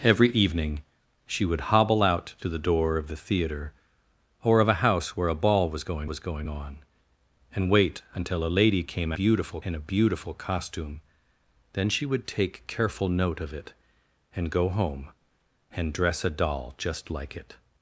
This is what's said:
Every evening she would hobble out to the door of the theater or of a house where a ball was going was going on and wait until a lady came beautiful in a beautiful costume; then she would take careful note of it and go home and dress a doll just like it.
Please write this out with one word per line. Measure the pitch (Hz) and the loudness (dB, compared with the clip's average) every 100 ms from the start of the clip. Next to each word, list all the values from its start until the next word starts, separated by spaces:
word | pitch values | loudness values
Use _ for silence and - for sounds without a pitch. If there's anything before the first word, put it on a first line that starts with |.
Every | 113 104 120 | 6 6 6
evening | 120 98 85 78 76 - _ _ _ - | 6 2 2 -2 -6 -10 _ _ _ -10
she | - | -4
would | 92 82 - | -2 -2 2
hobble | 110 107 110 | 4 4 4
out | 98 87 - - | 2 2 -4 -10
to | 95 | -6
the | 82 | -4
door | 85 82 80 80 | 0 2 2 -2
of | 76 | -4
the | |
theater | 76 - 95 78 73 73 _ _ _ _ _ _ _ | -12 -4 -2 -2 -6 -10 _ _ _ _ _ _ _
or | 117 113 | 2 4
of | 107 | 4
a | 101 | 4
house | 123 92 - | 4 2 -2
where | - 87 | -2 -2
a | |
ball | 80 104 104 85 | 2 2 2 2
was | 78 | -2
going | - 80 | -6 -6
was | 76 76 | -6 -6
going | - 76 78 | -6 -6 -6
on | 76 71 69 _ _ _ _ _ _ _ | -8 -10 -14 _ _ _ _ _ _ _
and | - 92 | -4 4
wait | 101 90 - _ | 4 4 -2 _
until | - 85 87 | -8 -4 -2
a | 82 | 0
lady | 90 110 98 | 4 4 4
came | 85 - 82 80 | -2 -4 -2 0
beautiful | 101 107 82 80 | 2 0 -2 -8
in | 92 | -6
a | 80 76 | -8 -2
beautiful | 98 110 85 85 | 2 2 0 -6
costume; | - - 90 - - 76 76 _ _ _ _ _ _ _ | -10 -4 -4 -4 -8 -8 -12 _ _ _ _ _ _ _
then | - 101 | -2 -2
she | - 143 | -2 -2
would | 131 - | -4 -4
take | - 95 - - | -2 -2 -2 -12
careful | - 110 - 95 | -2 -2 0 0
note | 90 92 82 | 2 0 -2
of | 78 | -8
it | 73 - _ _ _ _ _ _ - | -10 -14 _ _ _ _ _ _ -6
and | 82 | 0
go | 87 92 | 2 2
home | 95 87 67 69 _ _ _ _ _ _ | 2 -2 -2 -12 _ _ _ _ _ _
and | - 82 | -4 -4
dress | 78 87 87 | 0 0 2
a | 92 | -4
doll | 76 80 71 64 - | 0 -2 -2 -8 -8
just | 87 - - | -6 -6 -8
like | 76 71 | -8 -8
it. | - - - _ _ | -12 -16 -20 _ _